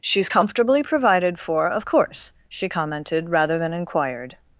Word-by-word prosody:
"She's 195 -1 +4
comfortably 245 +6 +3
provided 190 - +2
for, 160 0 -1
of 210 +5 -3
course," 300 -2 0 0.2
she 190 - -6
commented 160 -1 -4
rather 160 -1 +2
than 165 0 -3
inquired. 140 -8 -4
170 Hz, 145 wpm, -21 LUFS, 160-210 Hz, 0.2 s, She's